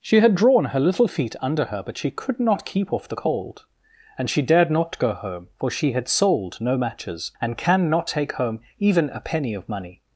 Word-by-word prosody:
She 220 - +6
had 230 0 +7
drawn 240 +6 +6
her 135 - -1
little 185 - +4
feet 130 - -4
under 150 +4 0
her, - - -7
but - - -9
she - - -2
could 265 -2 -5
not 225 -5 +1
keep 195 0 -3
off - - -3
the - - -6
cold; - - -4 0.5
and - - -3
she 150 - +2
dared 165 +4 +5
not 165 +1 0
go 120 -4 +1
home, 90 -4 -9
for 130 - -1
she 145 +2 0
had 125 0 -3
sold 130 - +2
no 125 +3 0
matches, 90 -9 -5
and 115 0 -3
can 180 -1 +3
not 165 +2 +1
take 150 -2 -2
home 115 -3 -3 0.2
even 180 -7 +3
a - - -9
penny 140 -9 -3
of 95 +1 -10
money. 90 -4 -8
150 Hz, 225 wpm, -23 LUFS, 115-185 Hz, 0.5 s, had